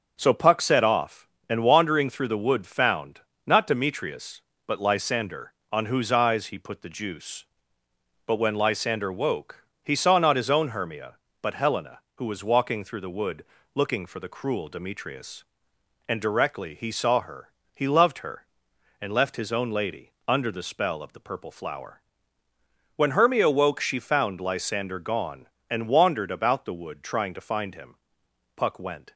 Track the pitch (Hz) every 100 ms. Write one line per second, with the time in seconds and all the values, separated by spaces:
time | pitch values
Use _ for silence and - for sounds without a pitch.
0 | _ - 143 117 160 170 - 143 110 101
1 | 71 - _ _ - 113 117 156 165 156
2 | 135 - 127 107 110 127 90 - 123 90
3 | 71 - _ _ - 190 - 127 147 -
4 | 85 69 - - _ _ - 98 101 101
5 | - 120 101 71 - _ _ 107 107 131
6 | 110 120 120 113 - 95 - 101 92 80
7 | 104 78 - - - _ _ _ _ _
8 | _ _ - 110 110 104 107 104 120 110
9 | 98 92 143 87 - - _ _ - 143
10 | 185 185 160 131 120 147 151 110 87 73
11 | 65 _ _ _ 107 - 143 107 73 67
12 | _ _ 120 101 101 120 120 110 95 107
13 | 92 92 101 80 - _ _ 135 143 110
14 | 87 92 90 - 139 113 78 85 92 101
15 | 85 67 - - _ _ _ _ _ _
16 | - 113 107 110 139 - 85 73 113 -
17 | 120 123 85 69 - _ _ _ 135 151
18 | 170 - 73 52 _ _ _ _ _ _
19 | 101 110 135 - 107 113 123 104 101 78
20 | - _ - 135 120 92 - - 98 80
21 | 73 - - 98 80 - 87 71 65 -
22 | _ _ _ _ _ _ _ _ _ -
23 | 143 147 240 247 175 139 147 135 - 131
24 | - 147 110 90 92 92 - 104 98 92
25 | 82 113 85 69 64 _ _ 113 113 139
26 | 180 127 92 90 113 131 - 87 82 73
27 | - 117 98 87 - 107 98 87 64 _
28 | _ _ _ _ _ - 117 - 92 78
29 | 67